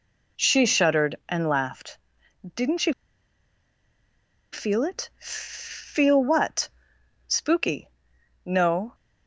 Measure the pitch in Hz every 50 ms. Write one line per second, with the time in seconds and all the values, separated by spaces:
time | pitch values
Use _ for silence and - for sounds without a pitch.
0 | _ _ _ _ _ _ _ - - - - 269 254 214 - - 185 160 156 156
1 | 151 147 151 _ _ - 180 170 165 156 147 135 135 131 131 - - - - _
2 | _ _ _ _ _ _ _ _ - 180 _ - 247 240 339 339 - 339 269 _
3 | _ _ _ _ _ _ _ _ _ _ _ _ _ _ _ _ _ _ _ _
4 | _ _ _ _ _ _ _ _ _ _ - - - 214 202 220 269 359 381 -
5 | - - _ _ - - - - - - - - - - - - - - - -
6 | 285 285 285 277 254 240 320 285 147 - - - - - _ _ _ _ _ _
7 | _ _ _ _ _ _ - - _ - 330 349 - - 151 - - _ _ _
8 | _ _ _ _ _ _ _ _ _ 180 185 185 175 170 170 180 208 240 - _
9 | _ _ _ _ _